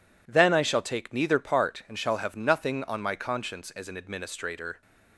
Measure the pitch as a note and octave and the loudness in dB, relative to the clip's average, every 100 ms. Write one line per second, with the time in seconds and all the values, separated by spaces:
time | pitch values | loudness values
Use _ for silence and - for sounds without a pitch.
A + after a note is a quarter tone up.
0 | _ _ - C3+ F3+ E3 C#3+ B2 - A#2+ | _ _ 2 6 8 6 4 0 0 -6
1 | - A#2+ D#3 D3 - C#3 G2 - - G#2+ | -4 -4 2 2 2 2 2 -4 -12 -6
2 | A#2+ A2 G2+ A2 A#2 D#3+ C#3 C3+ - A2 | -2 -2 -2 -2 2 2 2 -4 -6 -4
3 | G2+ G2 - B2 A#2 F2+ - - F#2+ F#2 | -4 -4 -4 -4 -6 -10 -12 -12 -10 -10
4 | F2+ F#2+ F2+ - F2 E2+ E2+ - _ _ | -8 -8 -8 -8 -8 -6 -10 -10 _ _
5 | _ | _